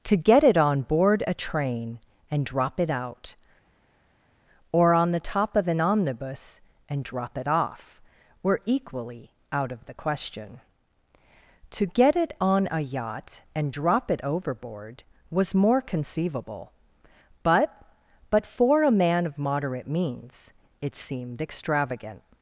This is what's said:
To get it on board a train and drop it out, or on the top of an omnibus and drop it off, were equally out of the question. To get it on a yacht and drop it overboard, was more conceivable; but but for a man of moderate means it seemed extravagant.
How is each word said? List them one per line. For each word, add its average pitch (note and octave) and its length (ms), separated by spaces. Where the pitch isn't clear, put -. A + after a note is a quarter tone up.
To G#3 120
get A3 260
it A#3+ 140
on D3 240
board F#3+ 460
a F3+ 60
train A#2 640
and D3 160
drop C3 340
it E3+ 100
out, B2+ 460
or E3+ 220
on E3+ 180
the E3+ 80
top - 360
of F#3 120
an E3 120
omnibus C#3+ 800
and C#3+ 160
drop B2 340
it B2+ 100
off, - 520
were F#3 240
equally B2 640
out C#3 200
of A#2 140
the B2+ 80
question. G#2+ 680
To G#3 140
get B3+ 300
it E4+ 240
on F#3+ 320
a E3 80
yacht B2+ 600
and D3+ 180
drop E3+ 400
it E3+ 140
overboard, A#2+ 800
was F3+ 240
more A3 280
conceivable; C#3 920
but F3 260
but G#3+ 160
for C#4+ 360
a D4 100
man F3 340
of D3 120
moderate C#3 500
means B2+ 680
it C#3+ 160
seemed B2 460
extravagant. C3+ 800